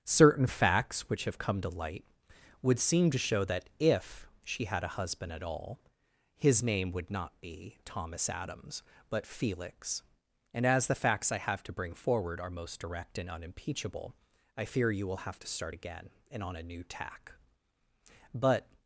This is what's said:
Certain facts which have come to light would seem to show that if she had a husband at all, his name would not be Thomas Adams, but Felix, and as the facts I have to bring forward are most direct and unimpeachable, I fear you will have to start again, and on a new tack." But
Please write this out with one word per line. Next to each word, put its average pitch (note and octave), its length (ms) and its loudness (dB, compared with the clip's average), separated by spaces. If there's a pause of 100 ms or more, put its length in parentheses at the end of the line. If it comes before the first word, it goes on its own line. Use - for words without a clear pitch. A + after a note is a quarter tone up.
Certain D3 420 8
facts - 640 2
which - 160 -2
have G#2 120 -4
come G2+ 240 -2
to F#2+ 80 -4
light E2 340 -6 (580)
would B2+ 180 4
seem F3 320 6
to C3 60 0
show G2+ 280 2
that F#2 240 -2 (100)
if - 480 2 (160)
she - 220 -4
had F2+ 180 -2
a E2+ 120 -6
husband F#2 360 -6
at D#2+ 120 -10
all, E2+ 360 -8 (560)
his B2+ 280 4
name F#2+ 280 0
would F2+ 200 -6
not F#2 280 -4
be F2+ 460 -12
Thomas E2+ 440 -6
Adams, - 520 -8 (280)
but - 180 -2
Felix, - 760 -6 (500)
and A#2+ 120 0
as B2+ 220 4
the C3+ 80 2
facts - 380 0
I G#2+ 40 -2
have G2 280 -4
to G2 80 -10
bring F2 220 -6
forward F2+ 440 0
are F2+ 120 -6
most E2+ 280 -10
direct E2+ 400 -8
and F2 100 -8
unimpeachable, E2+ 840 -8 (420)
I A2 80 -4
fear A#2+ 260 2
you G2+ 140 -2
will F#2+ 120 -2
have - 240 -8
to - 60 -14
start - 280 -6
again, F2 380 -12 (200)
and A2 120 -6
on F2+ 140 -6
a E2 60 -10
new E2+ 200 -10
tack." - 500 -12 (1000)
But B2 340 2 (160)